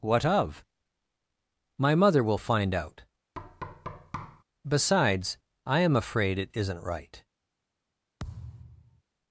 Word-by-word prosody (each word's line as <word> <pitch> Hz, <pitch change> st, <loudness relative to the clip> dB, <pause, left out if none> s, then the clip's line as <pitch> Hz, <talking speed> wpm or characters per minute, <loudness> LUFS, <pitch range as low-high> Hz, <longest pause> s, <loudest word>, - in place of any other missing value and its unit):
"What 115 Hz, +2 st, +1 dB
of?" -, -, 0 dB, 1.1 s
"My 140 Hz, +2 st, +2 dB
mother 170 Hz, -7 st, +5 dB
will 110 Hz, -2 st, 0 dB
find 100 Hz, -1 st, -1 dB
out; 80 Hz, -4 st, -7 dB, 1.6 s
besides, 140 Hz, -, +1 dB, 0.3 s
I 155 Hz, +6 st, +2 dB
am 165 Hz, -5 st, +3 dB
afraid 100 Hz, -4 st, -1 dB
it 95 Hz, -, -6 dB
isn't 95 Hz, -5 st, -5 dB
right." 85 Hz, -2 st, -10 dB
110 Hz, 90 wpm, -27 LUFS, 95-140 Hz, 1.6 s, mother